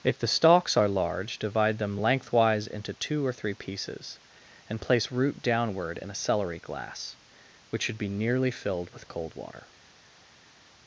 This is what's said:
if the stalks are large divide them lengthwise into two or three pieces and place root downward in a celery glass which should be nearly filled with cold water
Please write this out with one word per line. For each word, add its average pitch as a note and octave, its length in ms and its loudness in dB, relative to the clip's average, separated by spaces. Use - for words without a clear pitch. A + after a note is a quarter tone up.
if - 140 2
the A2+ 100 0
stalks F3 500 6
are G#2+ 100 6
large F#2 500 -2
divide G#2+ 400 2
them G2+ 240 -2
lengthwise A2+ 680 2
into G#2 260 -8
two D3+ 320 -2
or B2+ 80 0
three - 180 -4
pieces - 680 -8
and A2 100 -4
place B2 320 2
root C3 300 0
downward G#2 600 0
in G2 80 -10
a G2 40 -10
celery G2 460 -2
glass - 560 -10
which - 140 -4
should A2 160 -4
be G#2 100 -2
nearly A#2+ 420 0
filled F2+ 420 -4
with - 180 -18
cold E2 260 -6
water - 300 -12